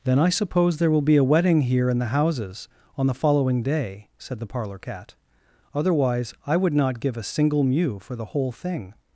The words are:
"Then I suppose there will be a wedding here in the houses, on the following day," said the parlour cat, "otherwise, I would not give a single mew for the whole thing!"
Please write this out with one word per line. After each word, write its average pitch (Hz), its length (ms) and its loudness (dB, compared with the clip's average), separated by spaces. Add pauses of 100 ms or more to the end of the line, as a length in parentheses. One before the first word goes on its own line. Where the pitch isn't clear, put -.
"Then 127 140 2
I 160 120 4
suppose 175 480 0
there 160 140 2
will 156 100 2
be 147 140 4
a 143 80 6
wedding 160 400 4
here 127 260 2
in 120 100 0
the 123 80 -2
houses, 131 600 -2 (300)
on 135 100 0
the 135 60 0
following 135 480 2
day," 113 460 -4 (100)
said - 220 -10
the 110 80 -8
parlour 101 300 -6
cat, 98 360 -12 (640)
"otherwise, 139 580 0 (140)
I 151 100 2
would 185 160 0
not 131 260 0
give 120 180 -4
a 113 60 -8
single 151 400 0
mew 131 360 0
for - 160 -12
the 113 100 -6
whole 131 260 -2
thing!" 120 420 -8 (220)